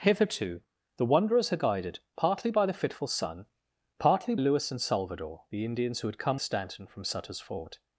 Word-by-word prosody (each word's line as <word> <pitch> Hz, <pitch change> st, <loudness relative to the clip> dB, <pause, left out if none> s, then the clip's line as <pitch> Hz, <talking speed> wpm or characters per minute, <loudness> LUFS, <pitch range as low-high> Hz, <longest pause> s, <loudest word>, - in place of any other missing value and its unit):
Hitherto, 200 Hz, -, +3 dB, 0.4 s
the 125 Hz, -, +2 dB
wanderers 215 Hz, -, +5 dB
had 175 Hz, -3 st, -1 dB
guided 95 Hz, -, -1 dB
partly 195 Hz, +8 st, +1 dB
by 210 Hz, -3 st, +4 dB
the 190 Hz, -, 0 dB
fitful 195 Hz, -, -3 dB
sun, -, -, -3 dB, 0.5 s
partly 240 Hz, -, +4 dB
Lewis 140 Hz, +1 st, +2 dB
and 125 Hz, -, -5 dB
Salvador, 90 Hz, -8 st, -2 dB
the 105 Hz, +1 st, -4 dB
Indians 120 Hz, +1 st, -2 dB
who 110 Hz, -, -3 dB
had 105 Hz, -, -7 dB
come 135 Hz, 0 st, 0 dB
Stanton 95 Hz, -3 st, -4 dB
from -, -, -14 dB
Sutter's -, -, -4 dB
Fort. -, -, -9 dB
130 Hz, 175 wpm, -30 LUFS, -, 0.5 s, wanderers